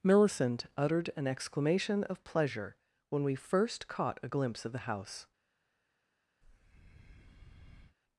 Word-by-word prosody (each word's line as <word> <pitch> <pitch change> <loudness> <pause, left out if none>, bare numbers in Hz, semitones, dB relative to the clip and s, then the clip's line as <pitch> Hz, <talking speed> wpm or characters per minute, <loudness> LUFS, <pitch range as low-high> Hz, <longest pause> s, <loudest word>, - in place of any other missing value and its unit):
Millicent 190 - +6
uttered 160 +4 +2
an 145 -4 -2
exclamation 165 - +1
of 185 -1 -7
pleasure 130 - -1 0.3
when 145 0 0
we 140 -1 +1
first 190 - 0
caught - - -3
a - - -6
glimpse 130 -7 -2
of 115 - -6
the 130 -1 -7
house. 105 -4 -6
145 Hz, 110 wpm, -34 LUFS, 130-185 Hz, 0.3 s, Millicent